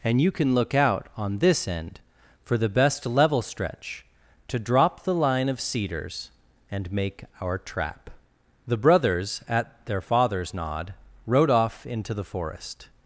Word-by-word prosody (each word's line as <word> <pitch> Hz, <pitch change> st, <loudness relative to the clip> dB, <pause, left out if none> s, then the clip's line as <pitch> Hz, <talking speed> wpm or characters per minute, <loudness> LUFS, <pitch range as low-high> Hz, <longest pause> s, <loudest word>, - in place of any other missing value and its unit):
And 120 Hz, +3 st, +3 dB
you 185 Hz, +5 st, +4 dB
can 140 Hz, -8 st, +1 dB
look 120 Hz, +1 st, +1 dB
out 140 Hz, -2 st, +3 dB
on 100 Hz, -1 st, -4 dB
this 180 Hz, -, +4 dB
end 85 Hz, -3 st, -7 dB, 0.4 s
for 120 Hz, -, 0 dB
the 115 Hz, -1 st, +1 dB
best 140 Hz, +6 st, +3 dB
level 140 Hz, +2 st, +4 dB
stretch -, -, -8 dB, 0.4 s
to 125 Hz, -, -3 dB
drop 125 Hz, -, +3 dB
the 185 Hz, -1 st, 0 dB
line 135 Hz, -4 st, +2 dB
of 130 Hz, -2 st, -3 dB
cedars 95 Hz, -, -5 dB, 0.4 s
and 100 Hz, -2 st, -6 dB
make 100 Hz, -1 st, -4 dB
our 90 Hz, 0 st, -3 dB
trap." 95 Hz, -, -7 dB, 0.6 s
The 120 Hz, 0 st, 0 dB
brothers, 105 Hz, -, +4 dB
at 115 Hz, 0 st, -3 dB
their 100 Hz, -4 st, -3 dB
father's 100 Hz, -6 st, +1 dB
nod, 80 Hz, +1 st, -6 dB, 0.3 s
rode 135 Hz, +7 st, +4 dB
off 115 Hz, -2 st, +2 dB
into 115 Hz, -2 st, -5 dB
the 105 Hz, -2 st, -5 dB
forest. 85 Hz, -2 st, -9 dB
115 Hz, 155 wpm, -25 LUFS, 95-130 Hz, 0.6 s, you